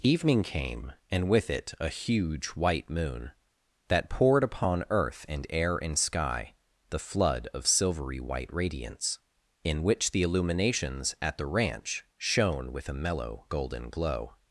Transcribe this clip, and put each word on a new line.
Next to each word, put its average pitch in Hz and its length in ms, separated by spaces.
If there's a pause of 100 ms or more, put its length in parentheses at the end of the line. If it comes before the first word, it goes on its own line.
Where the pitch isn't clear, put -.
Evening 139 380
came, 67 520 (180)
and 90 180
with 104 220
it - 280
a 82 80
huge 82 600
white 82 420
moon 69 420 (560)
that - 220
poured 131 340
upon 90 460
earth 85 400
and 73 220
air 85 260
and 78 200
sky 62 580 (340)
the - 80
flood 71 560
of 65 140
silvery 73 520
white 64 320
radiance 85 680 (440)
in 78 200
which 107 260
the 92 140
illuminations 87 1000
at 78 160
the 76 80
ranch 73 580 (140)
shone 69 560
with 67 160
a 71 40
mellow, 67 560
golden 62 400
glow. 65 460 (160)